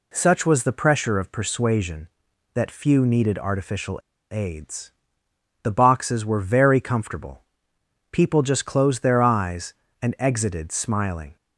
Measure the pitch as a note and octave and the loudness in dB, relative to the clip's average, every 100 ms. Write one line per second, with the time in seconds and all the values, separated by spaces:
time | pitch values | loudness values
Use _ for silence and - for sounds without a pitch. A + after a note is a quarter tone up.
0 | _ - F3 F3+ D#3+ D3 B2+ - D#3 D3 | _ 0 2 2 2 2 0 0 2 2
1 | A#2+ G2+ F2+ - G#2 - A#2+ A2 F2 D#2 | 0 -2 -2 -8 -6 -2 0 0 -2 -8
2 | D#2+ _ _ _ _ A#2+ A2+ - D3 C#3 | -14 _ _ _ _ -4 -4 -2 2 4
3 | B2+ A#2+ A2 F#2+ G2 G2 - G2+ - F#2 | 4 2 2 0 -4 -4 -4 -8 -6 -10
4 | _ _ _ G#2+ F#2+ D#2 D2 - - _ | _ _ _ -6 -6 -8 -12 -14 -14 _
5 | _ _ _ _ _ _ - G2+ B2+ B2+ | _ _ _ _ _ _ -6 4 4 4
6 | - A#2+ G#2+ G#2+ F#2 B2 C#3 C3 - B2 | -2 -4 -2 -2 0 4 6 4 2 -4
7 | - D#2+ C2+ C2+ _ _ _ _ _ _ | -4 -10 -12 -16 _ _ _ _ _ _
8 | _ - E3+ D#3 C3+ C3+ - C#3 C#3 B2+ | _ 0 2 2 2 -2 -2 0 0 2
9 | C3 B2 B2 A2 F2+ F2 - _ _ _ | 2 4 4 2 -2 -6 -12 _ _ _
10 | A#2+ - C3+ A#2 G#2+ F2+ D#2+ - - G#2 | -6 -2 -2 0 -2 -4 -8 -6 -2 -2
11 | G2 E2+ D2 D2+ _ | -2 -4 -10 -18 _